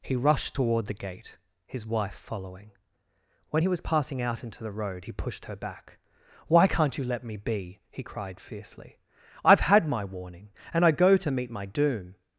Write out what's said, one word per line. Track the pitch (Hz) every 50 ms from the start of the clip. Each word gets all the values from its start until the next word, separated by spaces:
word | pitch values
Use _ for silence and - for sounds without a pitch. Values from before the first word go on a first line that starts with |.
He | - - 135
rushed | 123 123 143 151 - - - -
toward | - 127 117 117 113 110
the | - 98
gate, | - - 95 92 - - - - _ _ _ _ _ _
his | _ - 123 107
wife | 110 113 110 104 95 -
following. | - - - 113 101 95 92 92 92 101 107 _ _ _ _ _ _ _ _ _ _ _ _ _ _ _ _
When | - 156
he | 160 190
was | 185 -
passing | - - 165 156 139 - 139 127
out | 123 120 117 107 -
into | 113 - -
the | 110 107
road, | 98 107 107 101 92 92 90
he | -
pushed | 104 - - 127 - - -
her | - 104
back. | 101 113 101 92 - _ - - _ _ _ _ _ _ _ - - -
"Why | - 160 170 180
can't | 190 - - 156 139 -
you | - 135
let | 120 123 113 123
me | 117 107
be!" | 101 104 117 113 104 92 90 92 _ _ _
he | - - 123
cried | - - 120 101 95 90 -
fiercely. | - - 113 101 101 - - - - - - _ _ _ _ _ _ - - - -
"I've | 160 196 -
had | - 156 196 214 170
my | 151 131 110 101
warning, | 95 95 92 90 90 87 87 101 104 _ - - - -
and | 160 175
I | 165
go | 151 - 180 190 196
to | 190 - 151
meet | 135 127 127 -
my | 117 104 101
doom!" | 98 101 - 147 147 127 104 90 90 90 _ _ _ _